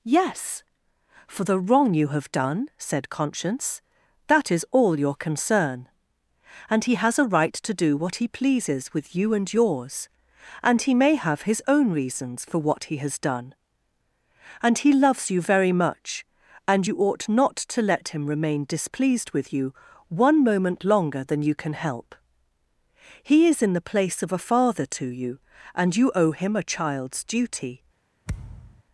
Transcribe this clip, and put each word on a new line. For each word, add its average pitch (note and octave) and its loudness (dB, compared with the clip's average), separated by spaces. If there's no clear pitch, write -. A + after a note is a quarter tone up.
"Yes, D4+ 0
for - -6
the F#3+ 2
wrong A#3 4
you D3+ 4
have C#3+ -4
done," D3+ -2
said - -6
conscience, - -4
"that D4 2
is E3+ 0
all A3 4
your C#3+ 0
concern. D3 -2
And A3 2
he B3 2
has A3+ 0
a C#4 2
right E3 2
to - -8
do D#3 0
what F3 -6
he A#3+ -4
pleases B3 -2
with D3+ -6
you G#3 0
and G3 -2
yours, E3 -2
and A#3+ 4
he C4 2
may C#4 4
have D#3 -2
his - -2
own C4+ 4
reasons B2+ -4
for E3+ -2
what D3+ -2
he D3+ -6
has C#3 -6
done; B2+ -6
and A#3 4
he D4 4
loves C4+ 2
you F3+ 0
very F#3+ 2
much, - -2
and G3 2
you G#3 -2
ought - -2
not A#3+ 2
to - -4
let F#3+ 0
him D3 -6
remain D3 -2
displeased B3 -2
with C#3+ -4
you C3+ -4
one C4 4
moment F#3+ 2
longer D#3+ 0
than D3 -2
you D3 0
can D#3 -6
help; C#3 -8
he D#4+ 6
is D4+ 2
in F#3+ 2
the F3 -4
place G3 -2
of E3 -4
a F3+ -4
father A#3+ 0
to - -8
you, B2 -8
and F3+ 0
you B3 4
owe E3 4
him G3 -4
a G3+ -2
child's C#3 -6
duty." G#3+ -6